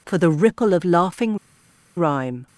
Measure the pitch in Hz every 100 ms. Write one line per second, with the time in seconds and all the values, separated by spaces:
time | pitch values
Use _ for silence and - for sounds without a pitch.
0 | - 185 170 151 214 - 226 175 180 170
1 | 180 - 226 208 _ _ _ _ _ 175
2 | 160 143 127 123 127